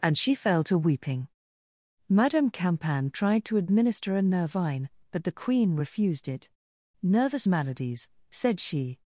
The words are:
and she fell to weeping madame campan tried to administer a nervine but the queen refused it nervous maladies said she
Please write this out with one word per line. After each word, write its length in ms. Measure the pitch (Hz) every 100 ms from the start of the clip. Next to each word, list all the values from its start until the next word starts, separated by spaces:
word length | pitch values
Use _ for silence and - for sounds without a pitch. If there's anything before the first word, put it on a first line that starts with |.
and 140 | 170 151
she 160 | -
fell 280 | 269 220 170
to 140 | 151 180
weeping 500 | 160 139 143 127 127 _ _ _ _ _ _ _ _
madame 400 | 196 269 311 269
campan 600 | - 175 165 156 139 135
tried 340 | - 202 220
to 120 | - 214
administer 580 | 180 208 240 226 -
a 60 | 196
nervine 680 | 196 180 165 190 165 135 135 - _
but 120 | 170
the 80 | 175
queen 440 | - - 254 208
refused 520 | 156 147 - 208 151 -
it 220 | 131 - _ _ _ _ _
nervous 460 | 180 214 269 277 196
maladies 640 | 175 135 127 123 120 - - _
said 300 | - 247 185
she 400 | - 151 127 127 _